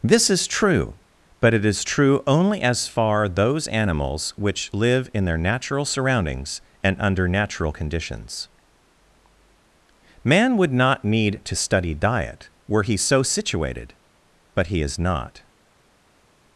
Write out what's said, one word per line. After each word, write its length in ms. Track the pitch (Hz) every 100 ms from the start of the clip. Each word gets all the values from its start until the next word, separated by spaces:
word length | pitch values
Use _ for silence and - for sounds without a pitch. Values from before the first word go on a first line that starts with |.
This 280 | 117 226 233
is 160 | 185 -
true, 480 | - 208 127 58 - _ _ _ _
but 140 | 117
it 100 | 113
is 220 | 104 101
true 400 | - - 139 139 -
only 360 | 147 190 214
as 260 | 123 123 -
far 400 | - 110 107 104
those 400 | 87 110 156 -
animals 640 | 110 104 76 69 76 - -
which 320 | 101 92 -
live 380 | 101 120 127 123
in 120 | 107 92
their 120 | 80
natural 460 | 87 120 - 139
surroundings 800 | 143 - 131 123 80 65 69 - _ _
and 140 | 98 92
under 280 | 104 95 90
natural 460 | 98 104 - 78
conditions. 760 | - 78 82 - 55 53 - - _ _ _ _ _ _ _ _ _ _ _ _ _ _ _ _ -
Man 320 | 117 170 254 233
would 160 | 175
not 320 | 127 131 135
need 400 | 104 110 104 107 -
to 100 | 90
study 400 | - 98 87 76
diet 540 | 98 117 62 - - _ -
were 160 | 104
he 140 | 107 101
so 260 | - 135
situated, 720 | 131 - 214 87 71 60 57 - _ _ _ _ _
but 120 | - 85
he 160 | 92
is 160 | 73 -
not. 440 | 87 80 58 - _ _ _ _ _ _ _ _ _ _ _